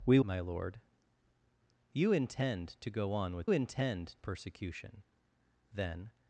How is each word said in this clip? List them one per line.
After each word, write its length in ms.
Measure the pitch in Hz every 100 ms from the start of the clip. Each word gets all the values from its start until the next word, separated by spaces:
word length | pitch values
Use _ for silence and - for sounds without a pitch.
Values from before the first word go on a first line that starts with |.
"We 140 | - 135
my 200 | 104 92
lord." 400 | 87 87 90 101 _ _ _ _ _ _ _ _ _ _ _
"You 180 | 135 202
intend 640 | 180 123 - 131 95 85 -
to 100 | 120
go 220 | 107 101
on 240 | 104 92 90
with 140 | 87
intend 640 | 180 123 - 135 95 85
persecution 880 | - - 92 98 - 90 - - 101 - _ _ _ _ _ _
then?" 380 | 101 92 82 107 _